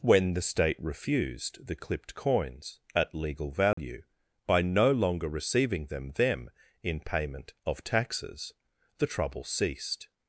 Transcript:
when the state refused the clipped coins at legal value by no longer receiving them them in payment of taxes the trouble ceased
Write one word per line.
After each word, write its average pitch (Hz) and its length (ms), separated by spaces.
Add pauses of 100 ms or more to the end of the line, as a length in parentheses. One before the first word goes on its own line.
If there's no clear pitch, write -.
when 95 320
the 87 80
state 82 400
refused 76 880
the 82 80
clipped - 400
coins 73 640 (160)
at 85 180
legal 76 380
value 71 520 (440)
by 90 140
no 101 320
longer 90 340
receiving 80 600
them 69 240
them 120 380 (320)
in 80 200
payment 73 500 (140)
of - 180
taxes - 720 (460)
the 143 80
trouble - 360
ceased - 640 (220)